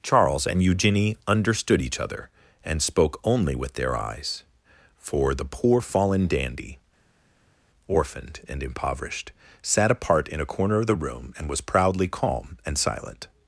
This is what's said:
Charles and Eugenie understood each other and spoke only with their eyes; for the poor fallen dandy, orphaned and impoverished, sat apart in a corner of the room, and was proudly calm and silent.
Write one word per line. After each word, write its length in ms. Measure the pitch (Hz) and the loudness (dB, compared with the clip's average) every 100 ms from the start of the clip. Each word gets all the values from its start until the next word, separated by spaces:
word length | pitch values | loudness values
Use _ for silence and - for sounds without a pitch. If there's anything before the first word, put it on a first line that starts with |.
Charles 440 | - 131 78 67 - | 4 4 6 2 0
and 160 | 90 | 2
Eugenie 540 | 92 92 104 101 104 107 - | 2 4 4 4 0 -2 0
understood 540 | 107 120 113 - 95 | 2 2 0 2 2
each 180 | 64 - | 2 -6
other 300 | - - - _ _ _ | -8 -8 -14 _ _ _
and 180 | - 80 | -6 -2
spoke 400 | - - 78 - | 0 2 2 0
only 320 | 110 123 80 | 0 2 0
with 200 | 62 65 | -2 -6
their 240 | - 64 60 | -4 -4 -4
eyes; 480 | 53 62 - - _ _ _ _ _ _ | -6 -8 -10 -12 _ _ _ _ _ _
for 360 | - 71 67 | -4 0 0
the 120 | 65 64 | 0 -6
poor 340 | - 120 120 | 0 4 4
fallen 480 | 117 98 98 98 90 | 2 0 2 2 2
dandy, 520 | 73 65 64 - - _ _ _ _ _ _ _ _ _ _ - | 0 -2 -8 -14 -16 _ _ _ _ _ _ _ _ _ _ 0
orphaned 540 | 80 76 69 62 - - | 2 2 -8 -14 -16 -10
and 120 | 69 | -6
impoverished, 680 | 67 62 69 67 - - - _ - - | -6 -4 -4 -4 -8 -10 -12 _ -20 -14
sat 300 | - - 107 | 0 2 4
apart 360 | - - 80 76 | 2 2 2 2
in 120 | 76 | -6
a 60 | 71 | -6
corner 340 | - 98 107 | -2 2 2
of 80 | 113 | 2
the 80 | 101 | 0
room, 360 | 69 60 65 - | -2 -8 -14 -10
and 100 | 76 | -6
was 120 | 69 | -6
proudly 480 | - 95 92 92 92 | 0 2 4 2 -2
calm 500 | - - 64 - 73 - | 0 -2 -2 -8 -12 -6
and 100 | 71 | -2
silent. 520 | - 55 - - - _ | -2 -4 -10 -16 -20 _